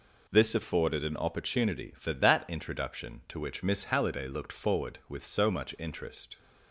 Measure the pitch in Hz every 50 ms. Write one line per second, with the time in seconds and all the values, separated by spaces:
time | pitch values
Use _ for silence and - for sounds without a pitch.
0 | _ - _ _ _ _ - 104 110 - - 110 - - - 87 82 78 71 73
1 | 71 78 78 - - 85 - - - - - 127 120 107 82 64 55 - - -
2 | - 82 78 65 101 113 151 151 - - 85 78 - - 78 - 69 - - -
3 | - 58 57 60 - - - 76 73 69 - - - 92 101 - - - 131 139
4 | 123 90 71 71 67 67 67 76 73 - - - - 107 98 82 69 58 - -
5 | _ _ 71 69 - - - - 104 110 92 73 67 - - - 82 82 78 -
6 | - 55 - - - - - _ - - _ _ - _